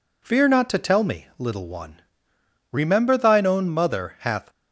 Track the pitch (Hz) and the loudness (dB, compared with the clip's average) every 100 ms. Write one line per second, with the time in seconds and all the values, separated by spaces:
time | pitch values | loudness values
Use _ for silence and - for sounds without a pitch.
0 | _ _ - 240 277 262 247 190 - 196 | _ _ -2 2 4 2 2 -4 0 0
1 | 202 85 - - 120 101 87 87 80 78 | 0 -6 -12 -8 -6 -6 -8 -12 -14 -18
2 | _ _ _ _ _ _ _ - 156 202 | _ _ _ _ _ _ _ -6 0 0
3 | 240 262 226 214 190 190 185 160 170 104 | 2 2 4 4 2 0 -2 -2 -2 -2
4 | 90 - 123 107 _ _ _ | -8 -8 -4 -4 _ _ _